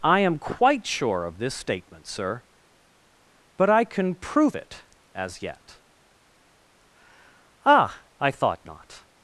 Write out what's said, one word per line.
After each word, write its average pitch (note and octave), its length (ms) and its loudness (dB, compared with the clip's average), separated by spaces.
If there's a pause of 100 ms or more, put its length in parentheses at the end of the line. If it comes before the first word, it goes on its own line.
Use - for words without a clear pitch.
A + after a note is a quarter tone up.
"I F3 160 4
am F3 200 2
quite B3+ 460 0
sure F#2+ 400 -2
of E2+ 120 -10
this B2 160 -6
statement, F2+ 540 -8
sir; G#2+ 360 -6 (1120)
but F#3+ 120 4
I A3 140 4
can F#3 320 -2
prove - 420 0
it, - 280 -14 (300)
as F#2+ 280 -10
yet." - 380 -14 (1900)
"Ah! C#4 380 4 (160)
I C#3 120 0
thought G2+ 320 -2
not." - 400 -20 (200)